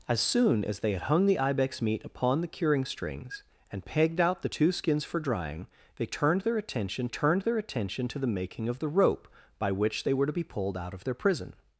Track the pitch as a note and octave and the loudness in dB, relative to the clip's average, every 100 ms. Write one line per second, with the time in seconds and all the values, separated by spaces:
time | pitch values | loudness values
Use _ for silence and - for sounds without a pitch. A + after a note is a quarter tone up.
0 | - A#2 - A#3+ A#3+ A2+ G2+ G#2 A2 F#2+ | 0 -2 2 4 4 4 0 0 0 0
1 | - D#3+ G3+ F#3+ C3+ C3+ C3+ - A2+ A2 | 2 4 4 2 0 2 0 0 0 0
2 | - - B2+ C#3+ E3+ - D#3+ C#3+ C3 - | -4 -2 0 2 -2 -2 0 2 0 -4
3 | D#2+ C#2 B2+ - _ _ _ G2 - D#3 | -6 -6 -8 -12 _ _ _ -10 -4 2
4 | D#3+ E3 F3 F3+ - - D#3 F3+ - D3+ | 2 4 0 0 -6 2 2 2 0 0
5 | - E3+ D3+ G#2 D#2 D#2 G#2 _ _ - | 0 -4 -2 -2 -2 -6 -10 _ _ -6
6 | A2+ - D3 F#3 A3+ A#3 - A#2+ G2 - | -6 0 2 2 0 -2 -2 -4 -4 -2
7 | B2 - D3+ F3+ A3+ A#3 G#3 A#2+ G2 - | -4 0 2 2 2 -2 -2 -4 -2 -2
8 | B2 C#3 C3 G2 F#2 - A2+ B2 D3+ E3+ | -4 -2 0 0 -4 -4 -4 -2 0 4
9 | E3 D#2 - - - _ G#2 F#2+ G#2+ - | 4 2 -8 -20 -20 _ -2 2 0 0
10 | C#3 C3+ C#3 D#3+ E3 G#2+ G2 F#2 F2 F#2 | 0 2 0 -2 -4 -4 -2 -4 -6 -6
11 | - A#2+ G3 D3+ F#2+ - _ | -6 0 0 0 -6 -14 _